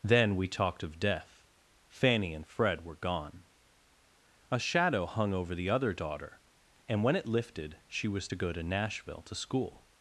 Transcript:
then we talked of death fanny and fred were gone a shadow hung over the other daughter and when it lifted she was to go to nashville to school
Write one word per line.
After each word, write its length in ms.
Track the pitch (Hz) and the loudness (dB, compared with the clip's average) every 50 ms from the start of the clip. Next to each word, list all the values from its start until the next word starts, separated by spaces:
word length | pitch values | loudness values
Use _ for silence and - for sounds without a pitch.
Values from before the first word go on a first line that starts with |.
| - | 6
then 320 | 101 117 120 117 104 98 | 6 6 8 8 6 4
we 120 | 92 95 | 2 0
talked 340 | 92 - - 101 90 - - | -2 0 0 0 0 0 -4
of 160 | - 82 76 | -8 -8 -4
death 480 | 82 101 101 92 76 - - - - - _ _ _ _ _ _ _ _ | -2 0 0 0 -2 -4 -12 -20 -20 -20 _ _ _ _ _ _ _ _
fanny 460 | _ - - - 127 120 110 98 85 80 | _ -2 2 4 4 4 4 0 -2 -6
and 140 | 78 85 | -8 -12
fred 360 | - - - 113 101 87 76 82 | -12 -2 2 2 2 2 0 -6
were 120 | 85 78 | -14 -12
gone 480 | - - 90 90 82 73 - - 90 92 _ _ _ _ _ _ _ _ _ _ _ _ _ _ _ _ _ _ _ _ _ | -6 -4 -2 -2 -2 -4 -8 -14 -18 -20 _ _ _ _ _ _ _ _ _ _ _ _ _ _ _ _ _ _ _ _ _
a 80 | 131 | -4
shadow 480 | 123 - - - 175 175 180 139 98 87 | -2 -2 0 2 4 4 4 2 2 0
hung 260 | 85 - 113 107 101 | 0 0 0 0 2
over 220 | 98 92 90 85 90 | 2 -2 -2 -2 -4
the 160 | 87 90 95 | -2 0 0
other 240 | 110 131 135 113 87 | 2 2 2 0 -2
daughter 460 | - 85 76 76 71 71 - - - _ _ _ _ _ _ _ _ _ | -2 -4 -4 -4 -6 -8 -12 -16 -20 _ _ _ _ _ _ _ _ _
and 160 | - 113 104 104 | -2 0 2 4
when 120 | 127 160 | 2 2
it 120 | 190 - | 2 0
lifted 500 | 117 110 117 117 - - 82 76 78 78 - _ | 0 0 0 0 -2 -8 -8 -8 -8 -10 -16 _
she 200 | _ - - - | _ -8 -4 -4
was 200 | 107 98 98 - | -2 -2 -2 -4
to 100 | - 98 | -6 -4
go 160 | 87 92 87 | -4 -2 -4
to 100 | 82 87 | -2 -4
nashville 600 | 82 85 95 101 107 107 - - - - - 82 | -2 -2 0 0 0 -2 -6 -10 -10 -12 -12 -12
to 140 | - - - | -12 -12 -10
school 520 | - - - 131 131 117 - - - - _ _ _ | -10 -6 -2 -2 -2 -2 -2 -8 -16 -20 _ _ _